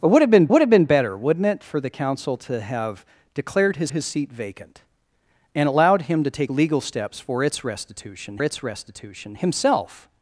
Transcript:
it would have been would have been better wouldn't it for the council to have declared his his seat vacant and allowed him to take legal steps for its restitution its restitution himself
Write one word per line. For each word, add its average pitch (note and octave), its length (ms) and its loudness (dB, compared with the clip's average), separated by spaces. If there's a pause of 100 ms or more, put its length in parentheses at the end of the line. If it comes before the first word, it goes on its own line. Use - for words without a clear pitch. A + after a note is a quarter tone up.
it D#3+ 40 2
would A#3+ 140 6
have C4 100 4
been F#3 160 8
would C#4 140 6
have C4 100 4
been F#3+ 160 6
better B2+ 320 2
wouldn't D#3+ 280 -2
it G#3 180 -2
for - 180 -6
the C3 80 -8
council C3+ 480 -6
to A#2+ 240 -8
have A2 440 -8 (300)
declared G3 420 0
his D3+ 140 -4
his D3+ 140 -6
seat D3 260 -6
vacant G2+ 520 -14 (720)
and D3 120 0
allowed D#3+ 360 4
him D#3+ 200 0
to C#3 80 -2
take C#3+ 200 -4
legal D3 320 0
steps - 380 -8
for B2+ 240 -4
its D3 200 -4
restitution G2+ 800 -12
its A2 200 -4
restitution G#2 720 -12
himself F3+ 760 -2 (140)